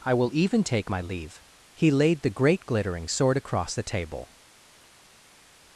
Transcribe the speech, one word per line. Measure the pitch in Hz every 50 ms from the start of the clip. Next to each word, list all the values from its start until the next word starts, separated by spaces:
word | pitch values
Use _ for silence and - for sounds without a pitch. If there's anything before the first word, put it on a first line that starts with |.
| -
I | 131 127
will | 120 123 120 127
even | 151 180 196 - 226 196
take | - 123 107 - -
my | 101 90
leave," | 87 90 95 87 80 76 - - - - - - - - -
he | - 170 156
laid | 139 135 147 160 170 147
the | - 131
great | 98 - 127 143 175 - -
glittering | - 127 107 98 95 87 85 82
sword | 82 - - 139 131 131
across | 135 - - - 101 85 - -
the | - 107
table. | - - 95 85 78 78 62 64 - - - - - - - - - - - - - - - - - - - - - - - - - - - - - -